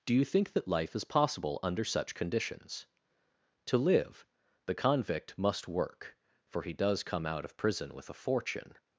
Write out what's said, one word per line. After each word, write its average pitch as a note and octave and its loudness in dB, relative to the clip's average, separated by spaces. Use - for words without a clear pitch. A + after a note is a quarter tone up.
Do A#2+ 2
you C3+ 6
think - 2
that - 0
life E2 0
is G#2 0
possible F#2 0
under F#2 0
such - -2
conditions? - -4
To - 2
live, C3+ 2
the F2+ -2
convict A#2+ 0
must G2 0
work, - -4
for E2+ -4
he E2+ -6
does G2+ 0
come E2 -4
out D#2 -4
of - -14
prison F2 -2
with C2+ -14
a - -12
fortune. - -4